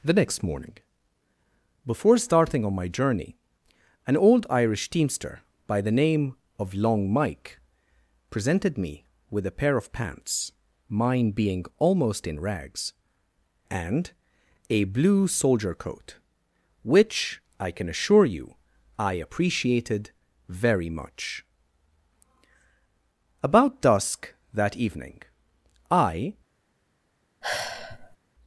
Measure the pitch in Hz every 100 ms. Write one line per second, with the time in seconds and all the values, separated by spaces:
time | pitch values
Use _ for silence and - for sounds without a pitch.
0 | 147 185 139 - 90 71 73 - _ _
1 | _ _ _ _ _ _ _ _ 123 113
2 | 208 240 - 165 165 135 107 95 92 104
3 | 135 107 - - _ _ _ _ _ _
4 | - 147 202 247 - 127 117 107 - 175
5 | 147 - - - _ _ - 104 104 117
6 | 156 156 139 - _ - 98 98 110 107
7 | 98 120 135 73 - - _ _ _ _
8 | _ _ _ 110 110 190 196 123 85 73
9 | _ _ _ 104 95 - 143 131 - -
10 | 104 - - - - _ _ _ _ 104
11 | 120 127 113 101 104 90 85 _ 160 190
12 | 120 98 87 76 95 92 69 - - _
13 | _ _ _ _ _ _ _ 95 82 131
14 | 180 _ _ _ _ _ _ 110 101 107
15 | 180 196 190 - 139 123 101 82 - -
16 | - - _ _ _ _ _ _ - 175
17 | 220 - - - _ _ 92 - 87 82
18 | - 208 165 80 62 - _ _ _ -
19 | 101 90 76 - 175 - 123 120 - 107
20 | 107 _ _ _ - 90 120 101 82 80
21 | 73 - - - _ _ _ _ _ _
22 | _ _ _ _ _ _ _ _ _ _
23 | _ _ _ _ 143 202 277 - 135 101
24 | - - - _ _ 107 104 - 113 76
25 | 64 - - _ _ _ _ _ _ 175
26 | 113 82 143 - _ _ _ _ _ _
27 | _ _ _ _ - - - - - -
28 | - - _ _